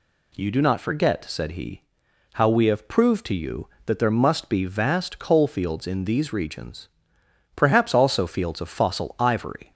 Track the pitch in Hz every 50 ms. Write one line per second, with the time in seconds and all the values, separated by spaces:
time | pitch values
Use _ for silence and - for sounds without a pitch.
0 | _ _ _ _ _ _ _ - 95 101 104 131 147 143 117 - - - - 151
1 | 175 147 90 - - - - - 80 78 85 90 65 58 - - _ _ _ _
2 | _ _ _ _ _ _ _ - 113 110 113 117 113 107 104 - _ _ - -
3 | 233 247 233 202 - - 98 87 76 65 60 67 - _ _ _ - - 110 -
4 | 120 107 110 117 123 147 165 - - _ 110 95 95 92 95 107 107 131 165 185
5 | 180 - - - - - 170 160 151 139 - 101 90 82 80 - - 90 95 95
6 | 92 101 113 135 156 143 - 104 82 78 - - 57 60 - - - _ _ _
7 | _ _ _ _ _ _ _ _ _ _ _ - 151 139 180 233 233 - - 123
8 | 131 135 - - 92 85 - 98 90 85 82 - 85 - - - 110 92 - -
9 | 85 - - - 120 123 117 104 - - 50 - - _ _